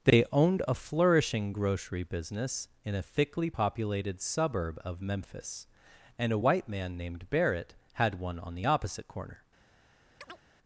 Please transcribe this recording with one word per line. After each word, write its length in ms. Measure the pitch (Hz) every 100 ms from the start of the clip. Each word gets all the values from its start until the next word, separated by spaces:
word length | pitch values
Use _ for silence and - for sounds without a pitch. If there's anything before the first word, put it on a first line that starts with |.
They 220 | - 117 -
owned 320 | 143 165 190 -
a 60 |
flourishing 800 | 127 - 156 180 165 - 113 101
grocery 480 | 98 101 95 - 90
business 680 | 90 87 80 104 131 - - _
in 120 | 107
a 80 | 98
thickly 480 | - - 147 - 165
populated 720 | - 104 - 107 101 98 92
suburb 580 | - - 160 107 82 78
of 160 | 90 90
Memphis, 680 | 98 101 - - - - - - - - - -
and 140 | 117
a 80 | 110
white 320 | 120 185 -
man 280 | 101 90 87
named 300 | 87 87 90
Barrett 420 | 147 170 87 - - _
had 260 | - 113 92
one 180 | 90 85
on 160 | 85
the 140 | 87 110
opposite 420 | 151 98 - -
corner. 380 | - 92 - _ _ _ _ _ _ _ _ - 359 _ _